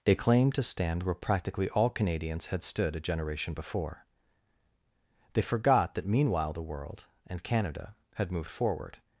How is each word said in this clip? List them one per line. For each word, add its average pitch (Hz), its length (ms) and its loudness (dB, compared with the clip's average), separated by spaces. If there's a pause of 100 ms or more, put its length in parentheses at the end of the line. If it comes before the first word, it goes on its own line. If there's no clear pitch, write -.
They 98 120 6
claimed 123 400 4
to 131 80 0
stand 87 400 2
where 92 120 0
practically 95 540 -2
all 117 220 2
Canadians 82 560 -2
had 90 160 -4
stood 92 320 -2
a 82 40 -6
generation 80 540 -4
before. 78 520 -6 (1300)
They 110 100 4
forgot 117 500 4
that 82 140 -4
meanwhile 98 460 2
the 82 80 -6
world, 76 440 -8 (220)
and 90 160 -6
Canada, 101 520 -2 (200)
had 92 160 -2
moved 82 180 -4
forward. 90 480 -4 (220)